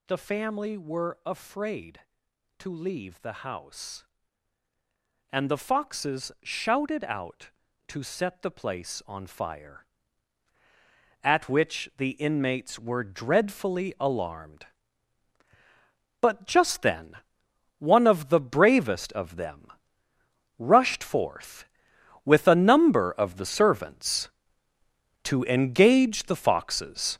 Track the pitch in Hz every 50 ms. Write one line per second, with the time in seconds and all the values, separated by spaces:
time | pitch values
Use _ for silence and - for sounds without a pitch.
0 | _ - 190 170 - - 202 208 220 220 214 202 208 214 214 202 165 151 160 170
1 | 170 175 - _ _ 165 185 - - - - 196 208 220 202 - 82 82 80 -
2 | _ _ _ _ _ _ _ _ _ _ _ _ - 190 175 160 165 190 190 131
3 | 98 92 87 _ - 117 107 - - 135 117 82 71 - - - - - - -
4 | _ _ _ _ _ _ _ _ _ _ _ _ _ _ _ _ _ _ _ _
5 | _ _ _ _ _ _ - 135 139 135 147 139 - - 262 262 - _ - -
6 | - 147 135 131 - - - _ _ - - - - 226 233 285 294 277 311 294
7 | - - 107 101 90 85 - _ - - _ _ _ _ _ _ _ - - 151
8 | 127 - - - 180 180 180 _ - 180 - - - 113 92 90 87 - - -
9 | - - 101 95 95 92 - - 101 82 78 73 73 73 69 - _ _ _ _
10 | _ _ _ _ _ _ _ _ _ _ _ _ _ _ _ _ _ _ _ _
11 | _ _ _ _ - 143 151 160 - - 131 147 160 - - - - - _ -
12 | 135 131 131 - 147 151 156 143 135 131 131 127 - - - - 113 117 123 123
13 | 117 98 95 - 117 117 160 214 220 202 - - - 190 180 180 190 185 - _
14 | 139 139 131 110 90 85 82 80 80 76 76 73 - _ _ _ _ _ _ _
15 | _ _ _ _ _ _ _ _ _ _ _ _ _ _ _ _ _ _ _ _
16 | _ _ _ _ - 240 208 - - - - 359 349 - - - - 113 85 80
17 | 82 80 - - _ _ _ _ _ _ _ _ _ _ _ _ 151 151 196 240
18 | 240 226 202 160 147 131 165 165 139 120 127 143 180 226 262 254 139 113 95 87
19 | - - - 107 90 80 85 87 87 78 73 71 - _ - _ _ _ _ _
20 | _ _ _ _ _ _ _ _ _ _ _ - 113 131 196 254 254 - - -
21 | - - - 131 90 69 - - - - - - - _ _ _ _ _ _ _
22 | _ _ - - _ 139 151 151 - 185 170 175 185 208 262 302 339 311 196 117
23 | 92 90 - - 104 90 90 92 98 - - - 208 214 147 - 87 78 - _
24 | - - - - - - _ _ _ _ _ _ _ _ _ _ _ _ _ _
25 | _ _ _ _ _ - 143 127 123 - 127 127 135 131 120 180 190 233 254 262
26 | 262 233 208 - - - 185 - - - 92 82 - - - - 82 76 - -
27 | - - -